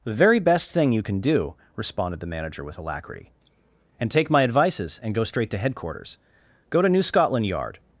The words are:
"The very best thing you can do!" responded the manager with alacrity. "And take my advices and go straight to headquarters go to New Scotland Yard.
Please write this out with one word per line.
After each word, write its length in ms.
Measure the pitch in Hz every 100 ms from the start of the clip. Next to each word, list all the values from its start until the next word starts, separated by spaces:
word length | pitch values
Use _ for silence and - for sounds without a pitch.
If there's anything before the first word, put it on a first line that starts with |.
"The 100 | 117
very 260 | 110 196 233
best 320 | 170 175 -
thing 200 | 170 143
you 120 | 113
can 160 | 101 98
do!" 360 | 120 147 73 - _
responded 440 | - 110 - 90 85
the 80 | 85
manager 360 | 80 80 73
with 140 | 73 76
alacrity. 540 | 80 73 - 50 - _ _ _ _ _ _ _
"And 100 | 117
take 200 | 156 151
my 140 | 151
advices 560 | 127 127 175 - 85 -
and 120 | 110
go 80 | 107
straight 260 | 110 127 107
to 60 | 98
headquarters 600 | 127 123 82 76 - - _ _ _ _ _
go 100 | 165
to 80 | 185
New 120 | 185
Scotland 440 | 185 190 160 123
Yard. 340 | 104 80 58 - _ _